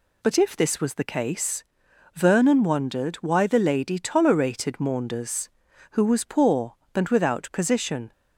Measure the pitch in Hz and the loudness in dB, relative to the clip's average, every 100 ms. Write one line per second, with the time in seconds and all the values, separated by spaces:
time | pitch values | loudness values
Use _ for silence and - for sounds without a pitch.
0 | _ _ 226 - 403 - 156 - 147 - | _ _ 0 2 0 2 -2 0 -6 -4
1 | - - 120 180 - - _ _ _ _ | -6 -4 -4 -4 -6 -8 _ _ _ _
2 | _ - 180 208 254 277 190 151 135 127 | _ 0 4 6 6 4 2 0 -2 -4
3 | 143 170 156 170 202 240 175 139 135 180 | -6 -6 -2 0 2 2 2 0 -2 -6
4 | - 320 320 175 131 120 147 127 139 127 | -2 2 4 2 0 -2 -8 -4 -4 -4
5 | 123 117 117 - - _ _ _ - - | -4 -8 -6 -8 -10 _ _ _ -6 0
6 | 214 233 - - 269 139 117 _ _ - | 2 0 0 2 2 2 -2 _ _ -4
7 | 180 233 156 120 - - 175 247 - 139 | 0 0 0 -2 -6 -6 -2 -2 -2 -8
8 | 113 _ _ | -10 _ _